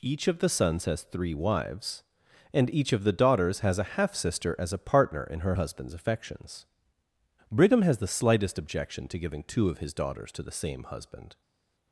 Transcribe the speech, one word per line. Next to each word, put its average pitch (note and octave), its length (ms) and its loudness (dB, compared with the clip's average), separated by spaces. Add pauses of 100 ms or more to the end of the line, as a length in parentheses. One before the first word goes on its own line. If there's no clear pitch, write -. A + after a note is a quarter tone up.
Each D3 260 -2
of E3+ 120 0
the - 100 2
sons E2+ 360 2
has D#2+ 180 -2
three F2 300 -4
wives; D#2+ 680 -2 (500)
and B2+ 160 4
each D3 220 0
of G2+ 120 2
the G#2 80 6
daughters G2 480 4
has F#2 180 2
a G2+ 60 -2
half - 320 -2
sister - 420 -2
as F2 160 -4
a G2 40 -4
partner F#2 460 2
in D#2+ 180 -8
her F#2 140 0
husband's D#2 400 -4
affections. - 720 -8 (840)
Brigham G3 300 8
has D#3 160 4
the F#2+ 100 -2
slightest A2+ 500 2
objection D2+ 500 -6
to F2 120 -8
giving D2+ 240 -6
two G2+ 260 2
of D2 100 -4
his D2 140 -6
daughters C#2 400 -6
to - 80 -10
the - 100 -10
same C2+ 320 -6
husband. - 520 -14 (560)